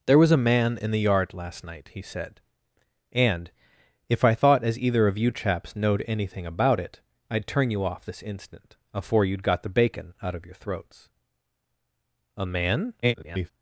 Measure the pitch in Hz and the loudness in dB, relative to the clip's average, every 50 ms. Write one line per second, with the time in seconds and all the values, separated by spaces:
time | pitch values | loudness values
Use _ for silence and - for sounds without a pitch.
0 | _ - 135 151 165 156 165 139 120 117 120 120 117 117 120 - - 110 110 110 | _ 6 6 6 8 6 4 4 4 4 4 4 2 0 -2 -2 -2 -2 0 2
1 | 107 104 98 95 92 - - 92 87 85 - - - 85 82 78 78 - - 95 | 2 4 4 2 2 -2 -6 -10 -10 -10 -12 -14 -14 -14 -14 -14 -16 -14 -14 -14
2 | 92 - - 87 85 - - _ _ _ _ _ _ _ _ _ _ _ _ _ | -14 -10 -10 -10 -10 -10 -14 _ _ _ _ _ _ _ _ _ _ _ _ _
3 | _ _ - 123 127 113 90 85 87 - _ _ _ _ _ _ _ _ _ _ | _ _ -2 0 0 2 0 -2 -6 -12 _ _ _ _ _ _ _ _ _ _
4 | _ _ 120 - - 117 113 - - 143 143 127 110 117 110 101 110 123 120 117 | _ _ 0 4 4 4 4 4 4 4 4 4 2 -2 -2 0 -2 0 2 4
5 | 107 101 98 104 113 120 117 - - 107 90 85 - - - 104 104 107 101 101 | 4 4 2 2 -2 -2 -2 -2 -2 -2 -2 -2 -4 -10 -6 -2 0 0 0 0
6 | - - 113 107 101 92 - 95 87 85 85 92 113 135 120 98 87 - - _ | -2 -4 -4 -4 -4 -6 -6 -10 -10 -8 -4 0 2 2 2 0 -2 -10 -14 _
7 | _ _ _ _ _ _ 117 113 - - - 139 135 120 110 101 98 90 90 - | _ _ _ _ _ _ -6 -6 -6 -2 -2 -2 0 0 -2 -2 -2 -4 -6 -8
8 | - - 98 - - 104 101 101 - - - 95 _ _ - _ _ _ - 101 | -12 -14 -14 -12 -10 -10 -10 -10 -14 -18 -20 -20 _ _ -20 _ _ _ -10 -10
9 | - - 113 110 101 95 98 98 95 101 90 - - 104 92 117 120 117 - - | -4 2 2 2 4 2 0 -2 0 0 0 0 -2 -2 2 2 2 2 0 -8
10 | 82 85 - _ - 92 87 87 90 87 - - - 104 92 90 - _ - - | -14 -14 -16 _ -8 -6 -6 -8 -12 -14 -20 -12 -8 -8 -8 -8 -8 _ -20 -20
11 | _ _ _ _ _ _ _ _ _ _ _ _ _ _ _ _ _ _ _ _ | _ _ _ _ _ _ _ _ _ _ _ _ _ _ _ _ _ _ _ _
12 | _ _ _ _ _ _ _ - 98 92 90 90 87 90 101 143 214 254 - _ | _ _ _ _ _ _ _ -8 -6 -4 -4 -2 0 0 0 -2 -2 -6 -8 _
13 | - 120 117 - - - 87 95 90 - _ _ | -2 -2 -2 -2 -10 -8 -6 -6 -6 -6 _ _